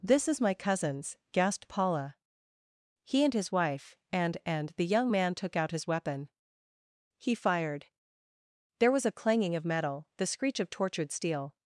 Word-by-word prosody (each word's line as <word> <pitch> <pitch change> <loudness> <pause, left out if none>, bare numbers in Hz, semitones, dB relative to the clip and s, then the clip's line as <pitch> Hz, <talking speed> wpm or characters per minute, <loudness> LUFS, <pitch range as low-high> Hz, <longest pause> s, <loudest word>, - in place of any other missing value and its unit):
"This 265 +9 +5
is 305 -4 +1
my 205 -4 +4
cousins," 180 -8 -2
gasped 185 +2 +2
Paula. 165 -8 -1 0.9
"He 275 +1 +3
and 290 -2 +4
his 205 -5 -1
wife 165 -7 -1
and 175 -1 0
and 155 -2 -2
"The 175 +2 -1
young 225 +5 +3
man 185 -3 +2
took 185 -2 -5
out 160 0 +1
his 160 -1 -4
weapon. 150 -4 -3 0.9
He 245 -3 0
fired. 160 -8 0 0.9
There 240 +1 +7
was 275 -2 +2
a 225 - +3
clanging 220 -7 +2
of 165 - -6
metal, 155 -3 -2
the 190 - -1
screech 270 +5 0
of 185 - -4
tortured 190 -6 -2
steel. 145 -5 -3
180 Hz, 165 wpm, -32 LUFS, 160-210 Hz, 0.9 s, There